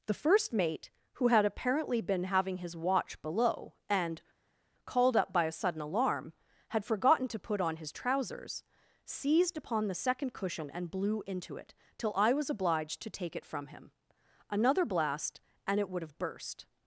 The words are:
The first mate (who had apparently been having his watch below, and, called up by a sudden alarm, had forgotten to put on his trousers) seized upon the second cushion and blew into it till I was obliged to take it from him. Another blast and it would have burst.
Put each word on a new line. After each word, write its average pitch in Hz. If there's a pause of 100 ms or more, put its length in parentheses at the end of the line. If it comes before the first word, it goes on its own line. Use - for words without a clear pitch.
The 208
first 370
mate 170 (260)
(who 240
had 226
apparently 247
been 180
having 185
his 170
watch 175
below, 190 (120)
and, 170 (600)
called 247
up -
by 170
a 160
sudden 165
alarm, 160 (340)
had 220
forgotten 247
to 208
put 196
on 160
his 156
trousers) - (440)
seized 330
upon 220
the 190
second 262
cushion 160
and 175
blew 208
into 180
it - (240)
till 220
I 220
was 285
obliged 165
to 196
take 175
it -
from 143
him. - (580)
Another 254
blast 156 (260)
and 202
it 202
would 185
have 151
burst. - (200)